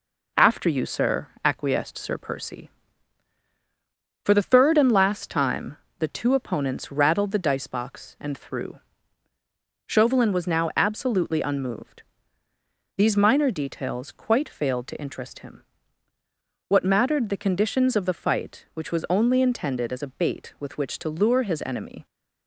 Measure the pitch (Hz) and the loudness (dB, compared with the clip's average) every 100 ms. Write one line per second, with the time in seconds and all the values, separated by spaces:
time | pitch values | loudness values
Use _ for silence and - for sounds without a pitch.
0 | _ _ _ - 185 - 175 139 131 - | _ _ _ 4 4 4 -2 0 -4 -2
1 | 127 - 151 - 151 - 143 135 - - | -2 -2 -6 -4 -4 -2 -2 -2 -4 -10
2 | - 143 - - - - - _ _ _ | -8 -8 -6 -10 -10 -14 -16 _ _ _
3 | _ _ _ _ _ _ _ _ _ _ | _ _ _ _ _ _ _ _ _ _
4 | _ _ - 202 - 254 285 311 269 208 | _ _ 2 2 6 6 6 6 4 4
5 | 190 208 - 156 135 127 143 151 _ _ | 2 0 -4 0 0 -2 -6 -14 _ _
6 | 156 - 240 262 - 160 139 131 - 143 | -6 -2 0 0 0 -2 -2 -6 -6 0
7 | 147 175 202 196 165 139 - 127 127 - | 2 2 0 0 0 -2 -4 -8 -8 -12
8 | - _ 147 139 - 127 - - _ _ | -20 _ -8 -8 -8 -8 -8 -12 _ _
9 | _ _ _ _ _ _ _ _ - 214 | _ _ _ _ _ _ _ _ -2 2
10 | 226 254 226 180 170 165 165 - 190 214 | 4 4 2 0 0 0 0 0 0 0
11 | 262 202 165 156 - 139 131 113 - - | -2 0 0 -2 -2 -4 -4 -8 -12 -20
12 | _ _ _ _ _ _ _ _ _ - | _ _ _ _ _ _ _ _ _ 0
13 | 214 202 202 277 285 160 139 - 127 123 | 2 4 4 4 0 -2 -6 -4 -6 -6
14 | 135 - - 233 302 - 139 123 123 - | -8 -16 0 0 0 -4 -2 -2 -4 -8
15 | 143 - 123 - - - _ _ _ _ | -8 -8 -12 -14 -18 -18 _ _ _ _
16 | _ _ _ _ _ _ _ 196 190 196 | _ _ _ _ _ _ _ 2 4 4
17 | 247 302 214 202 196 180 214 - 254 214 | 2 0 -2 -2 -2 0 0 2 2 2
18 | 180 175 - 117 98 - _ - 156 165 | -2 -2 -2 -2 -4 -16 _ -10 -4 -4
19 | - 190 240 254 254 247 147 127 120 127 | 0 2 2 2 2 0 -4 -2 -4 -4
20 | 139 _ 160 - - _ 143 - 139 - | -8 _ -2 -2 -12 _ -10 -4 -6 -4
21 | 160 160 214 254 214 156 - 123 90 - | -6 0 2 2 0 -4 -4 -6 -8 -14
22 | - _ _ _ | -18 _ _ _